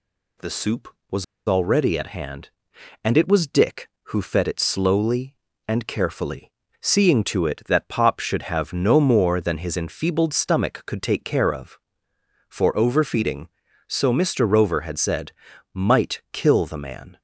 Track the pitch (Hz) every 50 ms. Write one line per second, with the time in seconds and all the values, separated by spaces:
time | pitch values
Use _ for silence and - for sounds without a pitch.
0 | _ _ _ _ _ _ _ _ - 85 - - - 107 113 131 _ - _ _
1 | _ _ - 101 92 _ _ _ _ 107 95 92 90 90 117 151 143 113 85 76
2 | 69 - - 90 73 69 69 69 69 _ _ _ _ _ _ - - - - _
3 | - 110 120 147 - - 202 190 160 - - 139 - - - - - _ _ _
4 | _ - - 107 95 - - 104 90 85 - - - - - 98 95 95 98 101
5 | 107 113 120 123 131 135 _ _ _ _ _ _ _ - 113 120 113 - - 110
6 | 95 82 - - 87 73 71 65 - _ _ _ _ _ _ _ - - - 202
7 | 202 185 151 113 101 - - 98 82 76 73 - - - 92 85 _ _ - -
8 | 117 113 - - - - - 87 - - 87 80 78 - - 87 90 101 127 156
9 | 147 135 120 107 92 87 87 90 85 87 82 78 90 90 80 90 85 80 - -
10 | - 170 156 165 165 156 - - - - 170 139 95 69 - - _ - 107 98
11 | - - 107 - _ - - 139 110 85 73 67 64 - - _ _ _ _ _
12 | _ _ _ _ _ _ _ _ _ _ - - 98 87 - 107 113 123 120 151
13 | 151 - - 113 107 82 69 69 78 - _ _ _ _ _ _ _ _ - -
14 | - 127 120 147 185 180 - - 123 98 101 110 110 92 82 76 76 82 76 -
15 | - 104 87 76 73 - _ _ _ - - - _ _ _ 95 95 104 127 127
16 | - - - - _ _ - - - 156 131 104 85 73 - 73 71 67 62 50
17 | - - - _